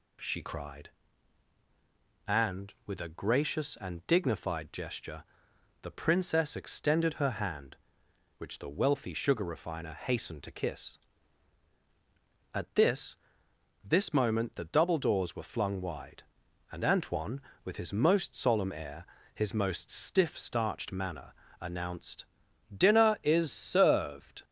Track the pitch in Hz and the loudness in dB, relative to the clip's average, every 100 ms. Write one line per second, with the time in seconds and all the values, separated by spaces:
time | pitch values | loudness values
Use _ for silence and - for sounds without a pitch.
0 | _ _ - 87 78 76 71 71 73 _ | _ _ -6 -4 -4 -8 -8 -10 -16 _
1 | _ _ _ _ _ _ _ _ _ _ | _ _ _ _ _ _ _ _ _ _
2 | _ _ - 107 110 92 98 - - 92 | _ _ -2 0 2 -2 -8 -14 -8 -6
3 | 85 80 98 127 151 - 147 - 95 85 | -6 -4 2 2 2 -2 -4 -6 -6 -6
4 | - 175 175 107 95 82 78 - 80 - | 2 2 2 0 -2 -4 -6 -8 -8 -8
5 | - 78 - _ _ _ _ _ - - | -10 -12 -14 _ _ _ _ _ -12 -2
6 | - 180 180 160 151 101 - - 147 160 | 2 2 4 2 2 -4 -6 -2 2 4
7 | 160 - 143 101 101 76 67 - _ _ | 2 0 -2 0 -2 -4 -12 -20 _ _
8 | _ _ _ _ 82 - 73 76 131 143 | _ _ _ _ -8 -6 -6 0 2 2
9 | - 82 - 120 87 82 87 82 80 76 | -2 -2 0 2 0 -4 -6 -6 -8 -8
10 | - 123 - 76 78 - 123 - - - | -2 -2 -2 -8 -12 -4 -4 -4 -10 -12
11 | _ _ _ _ _ _ _ _ _ _ | _ _ _ _ _ _ _ _ _ _
12 | _ _ _ _ _ 101 92 - 185 135 | _ _ _ _ _ -6 0 4 4 2
13 | - - _ _ _ _ _ _ 95 165 | -8 -10 _ _ _ _ _ _ 0 2
14 | - 143 120 110 117 - 82 147 175 156 | 4 2 4 2 -2 -6 0 2 4 2
15 | 127 101 90 - - 117 101 98 90 73 | 2 2 0 -6 -6 -2 0 0 -4 -6
16 | 69 - - _ _ _ _ 82 117 185 | -10 -16 -20 _ _ _ _ -4 0 0
17 | - 78 82 135 - - - - 90 101 | 0 -4 -2 -8 -10 -12 -10 -6 -4 2
18 | 147 196 - - 127 113 95 80 76 76 | 4 2 0 0 2 2 0 -4 -8 -10
19 | - - - - 107 107 98 87 - - | -14 -20 -20 -4 -2 2 0 0 -2 -2
20 | - - 170 - - 120 110 78 - 95 | 2 2 2 -2 -2 0 -2 -4 -6 -4
21 | 95 76 - - - - 87 87 87 90 | -4 -6 -12 -20 -20 -10 -6 -4 -4 -6
22 | - - - _ _ _ _ 98 190 220 | -8 -12 -16 _ _ _ _ 2 6 6
23 | 220 214 151 165 165 - - 185 175 117 | 6 4 2 2 2 -2 2 6 6 6
24 | 78 71 - - _ | 0 -8 -14 -20 _